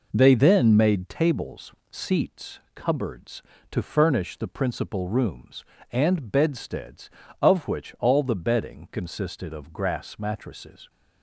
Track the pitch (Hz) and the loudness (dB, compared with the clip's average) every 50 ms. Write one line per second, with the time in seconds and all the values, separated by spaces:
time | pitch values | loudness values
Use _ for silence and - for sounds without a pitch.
0 | _ _ - 110 131 135 131 110 135 165 208 190 131 113 107 107 110 107 104 92 | _ _ 2 6 6 8 8 8 6 6 6 6 6 6 6 6 6 4 2 0
1 | 95 _ - - 160 170 156 101 76 67 60 - - - - _ _ _ - - | -2 _ -4 -2 0 0 0 -2 -4 -8 -10 -16 -18 -20 -20 _ _ _ -16 -14
2 | - - 185 180 - - _ - - - - - _ _ _ - - - 165 127 | -4 -2 0 0 0 -4 _ -18 -18 -18 -18 -20 _ _ _ -6 -4 -4 -2 -2
3 | 104 82 - 64 - - - - _ _ - _ _ _ - 123 104 - - 151 | -4 -6 -8 -12 -18 -20 -20 -20 _ _ -20 _ _ _ -4 -4 -4 0 2 2
4 | 151 165 143 104 90 - - _ 113 101 _ - 135 127 117 - 104 - - 95 | 4 4 4 0 -2 -4 -6 _ -8 -8 _ -4 -4 -2 -2 -4 -6 -4 -4 -4
5 | 90 90 104 127 131 98 67 62 - _ - - - _ _ _ - _ - 123 | -4 0 0 0 0 0 -2 -8 -18 _ -18 -20 -20 _ _ _ -18 _ -2 0
6 | 139 175 190 160 127 101 - 135 151 156 139 - - - - 76 60 64 67 - | 0 0 0 -2 -4 -2 0 0 0 0 -2 -8 -10 -8 -8 -10 -10 -12 -18 -20
7 | - - _ - - - - _ 139 156 196 180 - - 92 90 - - - _ | -20 -20 _ -20 -20 -20 -8 _ 2 2 2 2 0 -4 -4 -4 -6 -12 -10 _
8 | - 120 131 147 139 127 113 90 82 117 120 117 78 60 60 - 82 - - 113 | 0 2 2 2 2 0 -2 -2 0 0 0 0 -2 -4 -12 -16 -18 -10 -8 -8
9 | 90 87 - - 98 90 - - 95 80 76 78 73 80 80 - 98 92 85 76 | -8 -8 -6 -6 -6 -6 -6 -10 -10 -8 -8 -10 -12 -12 -8 -4 -2 -2 -2 -4
10 | 73 - - - 107 107 104 - - 85 85 - - - - - - _ _ _ | -8 -12 -12 -6 -6 -6 -6 -6 -10 -16 -16 -16 -20 -20 -20 -20 -20 _ _ _
11 | _ _ _ _ | _ _ _ _